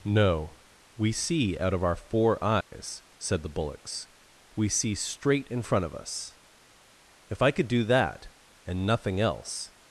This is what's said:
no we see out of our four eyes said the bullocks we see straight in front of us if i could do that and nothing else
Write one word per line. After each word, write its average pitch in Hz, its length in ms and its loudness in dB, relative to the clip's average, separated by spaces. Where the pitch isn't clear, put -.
no 98 540 4
we 110 140 2
see 110 480 0
out 92 140 0
of 90 100 0
our 87 120 2
four 113 480 2
eyes - 600 -2
said 87 240 -2
the 78 100 -8
bullocks - 540 -8
we 110 120 2
see 104 280 0
straight 139 540 -2
in 120 120 -4
front 101 240 0
of 76 80 -8
us - 460 -12
if 107 160 -2
i 139 80 4
could 131 160 -2
do 120 160 2
that 107 460 0
and 92 220 -2
nothing 104 320 0
else - 540 -4